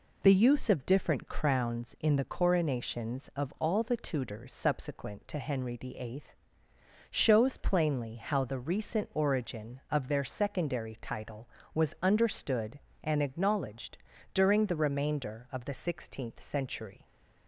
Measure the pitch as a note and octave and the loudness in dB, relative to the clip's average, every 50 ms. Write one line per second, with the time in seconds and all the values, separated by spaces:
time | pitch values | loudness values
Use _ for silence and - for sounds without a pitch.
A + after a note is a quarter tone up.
0 | _ _ _ _ - G3 G3 F#3 G#3+ B3+ D4 C#4 - - F#3 C#3+ - - F#3 F#3+ | _ _ _ _ 6 6 6 8 6 6 6 4 4 2 2 2 4 2 2 2
1 | - - D3 A#2 - - - - - D3 C3+ B2+ B2 A#2 A#2 A#2 A#2+ - - _ | 4 0 -2 -2 -4 -2 0 2 2 4 2 2 2 0 -2 -4 -6 -8 -10 _
2 | - D#3 D3 C#3 C3 - - - F3+ F3 F3+ F3 E3+ D#3 C3 B2 - - - B2 | 2 2 2 2 0 -2 -2 0 2 4 4 2 2 0 -2 -2 -4 -6 -6 -4
3 | A2+ A2+ A#2+ C3+ - - _ - C#3+ C#3 - _ D3 D#3+ F3+ G#3+ A3+ - A#3+ - | -4 -4 -4 -6 -8 -8 _ -4 -4 -4 -4 _ -2 0 0 0 0 0 -2 -2
4 | - - - D3 C3 - G#2 G#2+ A#2 - - - - D#3 C#3 - - - - - | -2 -4 -2 -2 -2 -4 -6 -10 -10 -12 -14 0 0 0 0 0 -6 -10 -10 -8
5 | - A2+ G#2 G2+ - - - D3 A#2 C3 C#3+ C3 B2+ B2 A#2+ A#2+ - B2+ - - | -8 -8 -8 -10 -10 -8 -8 -6 -4 -2 -2 -2 -2 -4 -6 -6 -8 -10 -8 -6
6 | B2+ A#2 A#2+ D3 - - - _ _ _ _ _ _ _ _ _ _ - - - | -8 -6 -8 -10 -12 -14 -20 _ _ _ _ _ _ _ _ _ _ -20 -20 -20
7 | - _ - - - - G#3+ G#3+ B3 C4+ - - - - - F3+ D#3 D3+ C#3+ B2+ | -20 _ -2 2 4 6 6 6 6 4 0 2 2 4 4 4 4 2 2 0
8 | A#2 A2+ A2+ A2+ - - D3+ C#3 C3+ A#2+ C3+ B2+ B2 D3 F3+ G#3+ G#3 - - A3 | -2 -6 -8 -12 -6 0 0 0 0 0 -4 -4 -2 -2 -2 -2 -2 -2 -2 -2
9 | G3 - - D#3 D3+ C#3+ C3+ B2+ A#2 - - A2 G#2+ A2+ B2 C3+ - _ D3 D3 | -2 0 -2 0 2 2 2 0 -2 -4 -8 -8 -10 -10 -14 -14 -6 _ -2 -2
10 | C3 B2+ D3 C#3+ C#3 - - - G3+ G3+ - - E3 C#3 C3 A#2+ A2+ A2+ A2 - | 0 0 -2 -2 -2 -4 -2 -2 -2 0 0 -2 0 0 -2 -2 -4 -6 -10 -10
11 | - - C3 A2 A2 - G#2+ G#2+ B2 - - - - - - D#3 D#3+ D3 - - | -8 -6 -6 -6 -6 -10 -12 -14 -14 -18 -20 -20 -20 -6 0 0 0 0 0 0
12 | - F#3 G#3 G#3+ A#3 A3 - - - - C3 A#2+ A2 A2 A#2+ C#3+ - _ - - | 2 2 4 4 2 0 0 -4 -2 -2 -2 -2 -2 -4 -8 -14 -18 _ -20 -10
13 | - D#3 D#3 D3 D3 C3+ C3+ E3 F#3+ G3+ G#3+ G3+ F3+ B2+ G#2 A#2 - - - - | -4 -2 0 0 0 -2 -2 -2 0 0 0 0 -4 -6 -10 -12 -14 -14 -16 -18
14 | - - - - - - _ - F#3+ F#3+ G#3 G#3+ G#3+ F3+ F3 D3+ D#3 C#3+ C#3 C#3+ | -20 -20 -20 -20 -20 -6 _ 2 4 4 6 4 4 2 2 0 2 0 2 0
15 | C#3+ D3+ D3+ C#3+ - G#2+ A2 A2+ A#2+ - - B2+ A#2 - C#3 - - F3 E3 - | 0 0 0 -2 -2 -6 -8 -10 -12 -8 -8 -6 -6 -6 -8 -4 -2 -4 -4 -4
16 | - - - - B2 A#2 - - - - - C#3+ C3+ C3 - - A2 G2 G2+ - | -8 -8 -6 -6 -6 -6 -6 -12 -10 -4 -2 -2 -2 -2 -6 -8 -8 -10 -12 -18
17 | - _ _ _ _ _ _ _ _ | -20 _ _ _ _ _ _ _ _